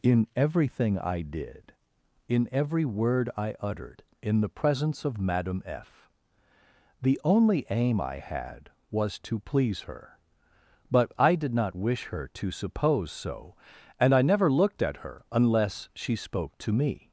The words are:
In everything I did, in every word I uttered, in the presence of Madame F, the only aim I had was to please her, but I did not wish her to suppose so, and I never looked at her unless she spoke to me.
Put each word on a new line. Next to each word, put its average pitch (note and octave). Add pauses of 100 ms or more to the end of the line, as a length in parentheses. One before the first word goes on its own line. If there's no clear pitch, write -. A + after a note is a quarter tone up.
In A#2+ (100)
everything C3+
I F2
did, D2 (540)
in A#2+
every D3+
word A#2
I G#2+
uttered, G2+ (220)
in G#2+
the G#2
presence D3
of B2
Madame F#2
F, - (920)
the C3
only G#3
aim A#2
I C2+
had C2 (180)
was G#2+
to -
please B2+
her, - (720)
but B2
I D#3+
did D3
not A2
wish A2+
her D2
to F#2+
suppose G#2
so, - (420)
and C3+
I C3
never F#3
looked E3
at D2+
her C2
unless A2+
she -
spoke F2+
to -
me. A#2+